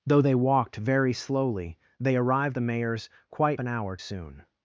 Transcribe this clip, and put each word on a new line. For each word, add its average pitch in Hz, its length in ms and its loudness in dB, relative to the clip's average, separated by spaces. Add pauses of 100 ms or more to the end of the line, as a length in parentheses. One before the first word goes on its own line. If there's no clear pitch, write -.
Though 143 160 6
they 135 140 4
walked 127 420 2
very 131 360 0
slowly, 120 640 -4 (220)
they 127 160 2
arrived 131 420 0
the 127 80 -4
mayor's 117 480 -4 (220)
quite 147 300 0
an 127 80 -4
hour 110 320 -4
soon. 80 460 -10 (200)